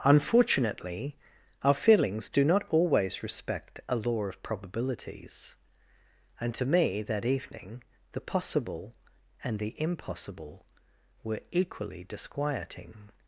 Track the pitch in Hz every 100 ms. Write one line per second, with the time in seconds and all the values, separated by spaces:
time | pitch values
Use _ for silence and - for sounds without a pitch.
0 | 135 147 - 233 233 - 113 - 90 87
1 | 139 - _ _ _ _ 139 143 - 208
2 | 110 107 - - 139 196 - 160 175 127
3 | 95 - 110 - - 92 - - - 120
4 | 113 113 101 - - 101 95 110 131 120
5 | - 85 87 - - - _ _ _ _
6 | _ _ _ - 120 - 127 175 131 98
7 | 104 107 117 135 - - 95 120 _ _
8 | _ - - 185 - 156 113 82 104 -
9 | _ _ _ _ 127 107 107 - 156 175
10 | - - - 92 76 - _ _ _ _
11 | _ _ 110 110 - 175 185 - 90 87
12 | 90 104 - - 147 120 82 - 85 104
13 | 104 _